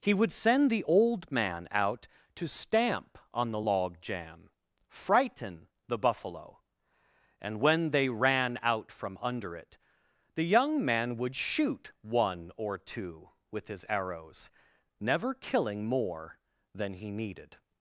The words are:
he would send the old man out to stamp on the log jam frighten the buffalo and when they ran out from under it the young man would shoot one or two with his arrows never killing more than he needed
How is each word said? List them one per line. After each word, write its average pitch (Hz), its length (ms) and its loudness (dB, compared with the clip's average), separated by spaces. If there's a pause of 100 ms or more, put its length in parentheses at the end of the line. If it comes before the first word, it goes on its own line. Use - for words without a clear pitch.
he 208 120 2
would 202 180 2
send 262 380 4
the 220 140 0
old 208 480 2
man 90 400 0
out 104 360 0 (280)
to 170 120 -6
stamp 220 720 -2 (140)
on 117 180 0
the 107 100 -2
log 92 420 0
jam 85 500 -10 (380)
frighten 131 800 0 (180)
the 120 120 -2
buffalo 95 640 -2 (800)
and 107 200 -6
when 156 300 4
they 139 180 2
ran 127 520 2
out 117 300 0
from 95 300 -8
under 117 340 -4
it - 220 -16 (600)
the 165 60 0
young 247 420 4
man 120 320 0
would 127 180 -4
shoot - 580 -2 (100)
one 98 540 0
or 104 200 -4
two 87 540 -10 (200)
with 107 180 -6
his 98 200 -10
arrows 90 640 -4 (500)
never 165 320 0
killing 107 540 -2
more 92 520 -4 (360)
than 98 180 -4
he 101 160 -10
needed 101 480 -8 (240)